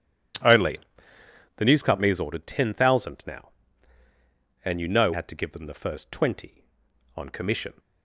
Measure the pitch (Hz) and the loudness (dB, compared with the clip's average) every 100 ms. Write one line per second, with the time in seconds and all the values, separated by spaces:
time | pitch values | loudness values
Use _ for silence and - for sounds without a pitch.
0 | _ _ _ - 120 117 82 - _ _ | _ _ _ 0 6 6 6 -2 _ _
1 | - - - - _ - 110 147 - 98 | -20 -20 -20 -20 _ 0 4 4 4 2
2 | 101 90 76 80 - - 120 - 131 131 | 2 0 -4 -6 -8 -4 -4 2 2 2
3 | - 76 - - - _ _ _ _ _ | -2 -12 -14 -16 -18 _ _ _ _ _
4 | _ _ _ _ _ _ 95 87 85 107 | _ _ _ _ _ _ -6 -4 0 2
5 | 104 85 - 78 80 80 76 73 92 73 | 2 0 -8 -10 -10 -8 -14 -8 -8 -8
6 | - - 139 - - _ _ _ _ _ | -12 -2 -2 -2 -14 _ _ _ _ _
7 | _ - 71 - 92 117 - - _ _ | _ -14 -12 -6 -4 -4 -6 -14 _ _